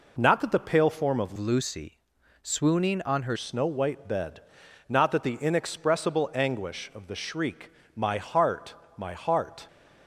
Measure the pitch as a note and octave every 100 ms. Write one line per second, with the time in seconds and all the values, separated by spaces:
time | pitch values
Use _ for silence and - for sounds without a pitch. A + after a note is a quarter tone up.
0 | - - B2 A3 - - - D#3+ D#3 D#3
1 | C#3+ C3 F#2+ G2+ G#2 B2 - - D#2 _
2 | _ _ _ _ - - D3+ E3+ F#3 F#3+
3 | D#3 C#3 B2+ A#2 - A#2+ D#3 C3+ C#3 C#3
4 | G2+ G2+ D#2+ - - - - - - C3
5 | D#3 D#3 C3+ A#2 D3 E3 - - D#3 E3
6 | - D#3+ C#3+ B2+ C3+ A#2+ F2+ - - A2
7 | F2+ G2 - D#3+ D3+ - - - _ -
8 | G#2+ G#2 - E3 D#3 F#2 - - - -
9 | F#2 F2 - E3 G2+ - - - - -